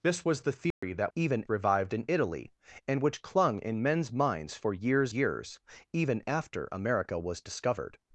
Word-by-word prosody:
This 175 0 +2
was 160 -4 +2
the 140 -2 -1
theory 135 - -3
that - - -1
even 145 -10 +1
revived 100 -2 +2
in 110 +1 -2
Italy - - 0 0.3
and 135 0 +1
which 150 0 +1
clung 185 - +3
in 110 +1 -3
men's 150 -1 +2
minds 120 - 0
for 105 - -2
years 125 +5 +2
years, 135 +4 -1 0.3
even 140 -10 +1
after 155 +3 -2
America - - 0
was 85 0 -5
discovered. - - -3
130 Hz, 170 wpm, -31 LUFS, 105-155 Hz, 0.3 s, clung